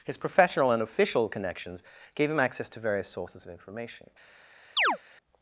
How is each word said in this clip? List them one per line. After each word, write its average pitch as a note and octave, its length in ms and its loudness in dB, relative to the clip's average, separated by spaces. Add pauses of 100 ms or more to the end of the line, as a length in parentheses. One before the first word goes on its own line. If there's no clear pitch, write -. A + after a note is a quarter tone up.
His C#3+ 140 -8
professional D#3 540 4
and A2+ 100 4
official A#2 480 2
connections F2+ 540 -6 (320)
gave D3 160 0
him D#3 80 0
access B2 300 -2
to - 100 -14
various G#2 280 -2
sources F#2 380 -12
of F#2+ 60 -14
information. G#2 580 -16 (1300)